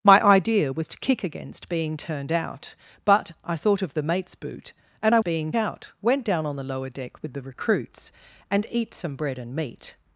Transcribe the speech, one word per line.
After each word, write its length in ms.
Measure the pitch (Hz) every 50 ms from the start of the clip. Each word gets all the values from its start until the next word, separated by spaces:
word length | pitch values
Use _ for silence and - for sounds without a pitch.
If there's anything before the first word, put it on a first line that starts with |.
| _
My 160 | 202 196 - -
idea 480 | 202 196 196 170 226 226 208 156 135 135
was 140 | 151 160
to 100 | - -
kick 260 | - - - 262 - -
against 460 | 165 - - - 135 160 - - _
being 260 | 175 165 160 156 156
turned 360 | 151 - - 156 143 139 139
out, 420 | 165 165 160 - - 147 - - - _ - - - _ _
but 280 | - 196 220 220 - 170 _ _
I 100 | - 170
thought 280 | 156 - 214 202 190 196
of 100 | 147 _
the 80 | 156
mate's 320 | 143 151 175 190 - - -
boot, 400 | _ 151 135 117 135 - - - _ _ _ _ _
and 140 | - 220 233
I 60 | 226 220
being 260 | 175 165 160 156 156 147
out, 380 | 233 220 175 127 - - - _ _
went 220 | 196 226 262 285 233
down 220 | - 180 160 156
on 100 | 151 139
the 80 | 139 135
lower 260 | 135 135 131 135 131
deck 320 | 123 139 127 123 - -
with 120 | - 120 123
the 80 | 143
recruits, 720 | 127 131 - - - - 214 156 120 - - - - - _ - - - - - _ _
and 160 | 202 202 202 -
eat 220 | - 240 226 - -
some 240 | - - 156 139
bread 200 | 127 151 143 131
and 160 | 127 120 117 127
meat. 440 | 156 156 120 - _ - - - _ _ _ _